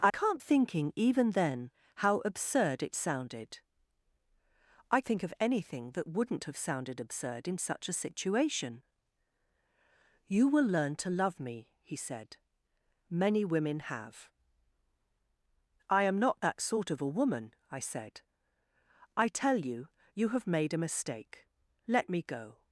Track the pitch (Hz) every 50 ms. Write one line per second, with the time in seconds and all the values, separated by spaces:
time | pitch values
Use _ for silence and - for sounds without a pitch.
0 | - 202 - - 415 427 381 269 - - 302 277 254 - - 165 147 151 - -
1 | 220 247 247 262 247 226 190 196 175 151 131 123 123 127 _ _ _ _ _ -
2 | - 202 208 - - 208 185 - - - - 277 208 151 131 - - - - -
3 | - 175 143 131 127 123 - 113 110 - - - _ _ _ _ _ _ _ _
4 | _ _ _ _ _ _ _ _ _ _ _ _ _ _ - - _ _ 240 262
5 | - - 226 180 - 170 - _ 220 233 262 214 165 - - 127 120 123 131 180
6 | 156 - 160 202 240 - 170 - - 156 147 - - - 147 131 127 131 127 127
7 | 117 - - - - 127 120 117 - 175 185 175 - - 160 - - - 170 -
8 | - - - - - 190 196 233 302 302 - - 147 123 117 123 _ _ _ _
9 | _ _ _ _ _ _ _ _ _ _ _ _ _ _ _ _ _ _ _ _
10 | _ _ _ _ _ _ 190 208 254 277 285 302 277 214 180 165 147 139 151 -
11 | - 190 180 180 190 196 - - 135 120 117 113 110 _ _ _ _ - 160 -
12 | - - 131 113 107 - - _ _ _ _ _ _ _ _ _ _ _ _ _
13 | _ _ 170 170 190 208 214 214 208 180 165 160 156 151 151 151 - - 139 113
14 | 107 113 - - - - _ _ _ _ _ _ _ _ _ _ _ _ _ _
15 | _ _ _ _ _ _ _ _ _ _ _ _ _ _ _ _ _ - 190 196
16 | 202 196 196 196 233 262 - _ - 165 - - - - 220 220 196 - 156 -
17 | 143 139 147 214 285 269 160 117 110 110 _ _ _ _ 139 135 123 - - 123
18 | 110 104 _ - _ _ _ _ _ _ _ _ _ _ _ _ _ _ _ _
19 | - _ _ - 226 226 - - - 277 262 220 147 127 120 117 135 - _ _
20 | _ _ _ 196 226 214 233 254 - 190 170 156 156 151 147 160 165 160 - -
21 | - - 123 110 - _ - - - _ _ _ _ _ _ _ _ - 233 247
22 | - - 180 170 156 - 147 117 110 107 - _ _ _